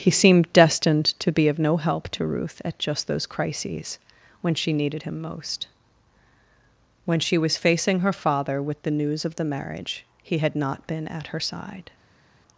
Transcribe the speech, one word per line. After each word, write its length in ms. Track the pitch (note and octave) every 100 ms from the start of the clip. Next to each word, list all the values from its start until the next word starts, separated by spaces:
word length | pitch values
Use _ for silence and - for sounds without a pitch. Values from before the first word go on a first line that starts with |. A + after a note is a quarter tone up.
He 80 | F#3+
seemed 420 | - G3 F3+ E3
destined 540 | F3 D#3+ - E3 D3+ D#3 -
to 120 | -
be 160 | D#3 D3+
of 120 | D3+
no 180 | D3+ E3
help 320 | D#3+ D#3+ -
to 160 | -
Ruth 340 | D#3+ C#3+ E3 -
at 140 | F3 -
just 280 | - D3 -
those 200 | D3 -
crises 720 | - D#3 C#3+ - D3+ - - _ _ - _
when 140 | F3
she 180 | D#3+ -
needed 300 | D3+ C#3+ D3+
him 180 | D#3+ D#3+
most. 480 | D#3+ E3+ - - - _ _ _ _ _ _ _ _ _ _ _ _ _
When 160 | - E3
she 180 | - F3
was 200 | D#3+ -
facing 420 | F3 E3+ - F#3+
her 140 | G3
father 480 | - D#3+ C#3 C#3+ C#3
with 200 | C#3+ D3
the 60 | D#3+
news 360 | D3+ D3 D#3 D#3+
of 100 | D#3+
the 80 |
marriage 600 | D#3+ C#3 - D#2 - - _ _
he 140 | - E3
had 180 | D3+ D3
not 320 | C#3 - -
been 180 | D#3+ D#3
at 180 | D#3+ D3
her 140 | D#3+
side. 500 | - E3+ - F#3 - _ _ _ _ _ _